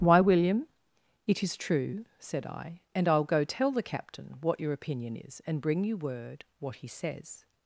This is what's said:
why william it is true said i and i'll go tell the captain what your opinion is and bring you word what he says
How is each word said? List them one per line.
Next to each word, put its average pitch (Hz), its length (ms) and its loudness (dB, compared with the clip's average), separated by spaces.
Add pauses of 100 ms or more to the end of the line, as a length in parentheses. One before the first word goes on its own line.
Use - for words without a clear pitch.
why 170 180 8
william 185 480 4 (600)
it 208 160 2
is - 140 -6
true 160 480 -2 (140)
said - 260 -8
i - 340 -10 (160)
and 180 100 2
i'll 156 200 4
go 151 180 4
tell 269 260 0
the 247 120 0
captain - 580 -10
what 165 180 0
your 156 140 -2
opinion 120 460 -6
is - 320 -14
and 160 120 -2
bring 156 240 0
you 220 140 -2
word 127 480 -8 (140)
what 135 160 -8
he - 120 -14
says - 580 -10 (200)